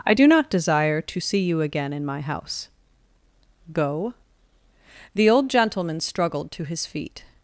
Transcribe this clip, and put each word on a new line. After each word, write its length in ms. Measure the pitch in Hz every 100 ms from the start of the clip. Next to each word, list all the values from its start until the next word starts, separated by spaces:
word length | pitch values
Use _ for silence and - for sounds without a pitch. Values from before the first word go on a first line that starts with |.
I 80 | -
do 160 | 214 285
not 220 | 320 294
desire 520 | 180 160 151 151 151
to 180 | - 175
see 220 | - 196
you 220 | 180 160
again 320 | 156 147 143
in 120 | 147
my 160 | 143 143
house." 480 | 143 143 - - - _ _ _ _ _ _ _ _ _ 165
"Go?" 420 | 160 147 151 220 - _ _ _ _ _ _ _ - -
The 140 | - 214
old 200 | 247 269
gentleman 520 | 247 220 196 170 156
struggled 500 | - - 170 147 -
to 100 | -
his 220 | 151 165
feet. 420 | - 151 - - - _